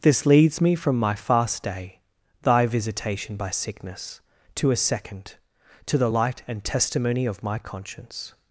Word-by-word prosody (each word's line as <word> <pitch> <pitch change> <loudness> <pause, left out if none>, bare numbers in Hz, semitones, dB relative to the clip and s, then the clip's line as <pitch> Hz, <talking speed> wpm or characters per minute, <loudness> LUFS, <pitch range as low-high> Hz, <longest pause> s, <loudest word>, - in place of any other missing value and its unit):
This 150 -4 +4
leads 150 +2 +7
me 175 0 +4
from 150 -6 0
my 105 -3 +1
fast 115 +1 0
day, 95 -1 -9 0.4
thy 120 -2 +4
visitation 110 -3 -4
by 100 -2 -6
sickness, - - -7 0.4
to 140 - +2
a - - +2
second, 100 -3 -3 0.5
to - - -1
the 125 -5 +2
light 115 +2 -1
and 110 -4 -8
testimony 125 0 0
of 100 -5 -5
my 105 0 -4
conscience. 95 -4 -12
115 Hz, 155 wpm, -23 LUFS, 105-130 Hz, 0.5 s, leads